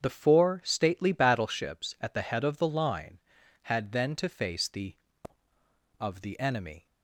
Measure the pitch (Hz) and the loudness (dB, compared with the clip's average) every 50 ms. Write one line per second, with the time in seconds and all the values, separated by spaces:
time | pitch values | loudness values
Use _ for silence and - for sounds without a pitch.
0 | - 135 - - - 151 151 165 175 180 185 185 _ - - - 240 240 240 - | -4 -6 -6 2 6 6 8 8 6 4 0 -4 _ -6 0 2 2 2 2 2
1 | 185 190 190 - 131 127 123 113 110 - - - - 71 76 _ - - - _ | 0 0 2 4 6 6 6 4 2 -2 -2 -6 -6 -8 -8 _ -12 -12 -10 _
2 | - 113 _ 107 98 - 117 117 131 147 147 - 170 160 151 156 160 147 101 78 | -10 -6 _ -6 -4 -2 -4 -2 -2 -2 0 0 -2 0 0 0 0 0 -2 -4
3 | 76 85 90 _ _ _ _ _ _ _ _ _ _ - 117 117 107 101 107 123 | -8 -12 -18 _ _ _ _ _ _ _ _ _ _ -2 -2 -2 -2 -2 -2 -2
4 | 123 139 151 - - 175 - - 107 90 85 87 - - - 98 98 95 - _ | -2 -2 -4 -4 -6 -6 -4 -4 -6 -4 -4 -4 -6 -6 -6 -8 -8 -8 -10 _
5 | _ _ _ _ - - _ _ _ _ _ _ _ _ _ _ _ _ _ _ | _ _ _ _ -20 -20 _ _ _ _ _ _ _ _ _ _ _ _ _ _
6 | 110 104 92 92 92 101 95 - 131 139 131 110 92 80 76 80 _ _ _ _ | -6 -6 -6 -6 -10 -10 -8 -4 -4 -4 -4 -4 -8 -10 -14 -16 _ _ _ _